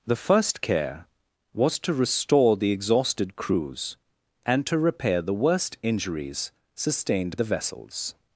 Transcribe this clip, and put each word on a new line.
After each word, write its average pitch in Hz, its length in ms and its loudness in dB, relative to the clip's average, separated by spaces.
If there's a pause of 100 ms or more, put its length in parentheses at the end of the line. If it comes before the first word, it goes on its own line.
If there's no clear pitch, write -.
The 120 80 2
first - 460 2
care 78 460 -2 (460)
was 123 260 2
to 180 140 -2
restore 127 640 4
the 101 140 2
exhausted 101 640 0
crews, 73 640 -4 (500)
and 131 180 0
to 165 140 -2
repair 127 420 0
the 98 180 -4
worst 165 440 0
injuries 87 680 -4 (240)
sustained 95 640 -2
the 117 100 -2
vessels. - 680 -6 (220)